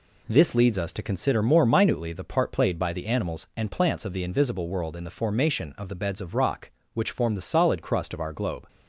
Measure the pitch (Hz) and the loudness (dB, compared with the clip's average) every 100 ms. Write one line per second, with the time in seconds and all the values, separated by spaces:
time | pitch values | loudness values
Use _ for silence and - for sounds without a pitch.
0 | _ _ - 113 170 120 123 98 85 - | _ _ 2 4 6 4 4 2 -4 -4
1 | - 95 - 117 110 160 123 151 196 82 | -4 -2 0 2 4 4 6 4 4 2
2 | 82 82 90 - 127 - 113 85 87 87 | -4 -6 -2 -2 0 2 0 2 -2 -2
3 | 85 123 87 82 - - 110 - 180 87 | -2 -2 -2 -4 -8 -6 -6 0 0 0
4 | 101 92 90 101 131 95 85 92 80 85 | -4 -4 -2 0 0 0 -2 -2 -4 -6
5 | 85 - 110 107 156 - 78 69 95 90 | -10 -4 -2 0 0 -2 -8 -8 -10 -4
6 | 101 95 87 113 123 - - _ _ - | -4 -4 -4 -2 -2 -2 -12 _ _ -4
7 | 110 - 117 101 - 160 175 92 - 104 | -4 -2 0 0 0 2 2 0 0 -2
8 | - 80 78 76 98 67 - _ | -2 -6 -6 -4 -4 -4 -12 _